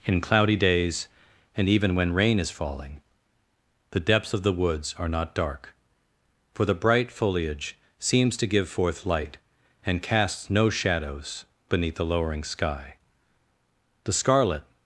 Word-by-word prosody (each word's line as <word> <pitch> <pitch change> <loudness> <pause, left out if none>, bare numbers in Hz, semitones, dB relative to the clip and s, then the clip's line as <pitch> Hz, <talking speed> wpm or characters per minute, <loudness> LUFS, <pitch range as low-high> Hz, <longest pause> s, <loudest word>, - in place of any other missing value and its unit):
In 95 -4 +2
cloudy 105 +3 +4
days 90 -4 +2 0.5
and 100 -2 +1
even 105 -3 +3
when 90 -1 +1
rain 105 +3 +4
is 85 -4 -2
falling 70 -2 -9 0.9
the - - -1
depths 110 +1 +2
of 110 - -1
the 100 -1 +3
woods 80 -4 -2
are 85 -2 -4
not 80 0 -4
dark, - - -5 0.8
for - - 0
the - - +2
bright 115 +6 +2
foliage 85 -10 -3 0.2
seems 125 -2 +3
to 120 - -1
give 100 -4 +1
forth 90 -2 -2
light - - -3 0.5
and 90 -1 -1
casts 105 -3 0
no 110 +2 +4
shadows 75 -8 -3 0.2
beneath 80 -1 -1
the - - -2
lowering 80 -2 -2
sky. 70 -2 -5 1.1
The - - -2
scarlet 130 - +3
90 Hz, 145 wpm, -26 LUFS, 80-105 Hz, 1.1 s, cloudy